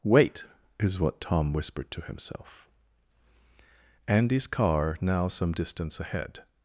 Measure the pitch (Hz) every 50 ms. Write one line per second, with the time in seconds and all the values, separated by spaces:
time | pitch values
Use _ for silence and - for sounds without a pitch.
0 | - 107 110 143 143 - - - - - - _ _ _ _ - 107 98 92 90
1 | 80 - - _ - - 90 80 76 73 73 76 76 - - 71 69 _ - -
2 | - - - - - - - - - - - - - _ _ _ _ _ _ _
3 | _ _ _ _ _ _ _ _ _ _ _ - - _ - _ _ _ _ _
4 | _ - 104 107 120 120 127 135 - - - - 113 90 78 76 76 80 80 -
5 | 90 92 92 90 90 90 - - 92 85 82 - 85 - - - 85 78 - -
6 | 80 - - 87 - - - - - _ _ _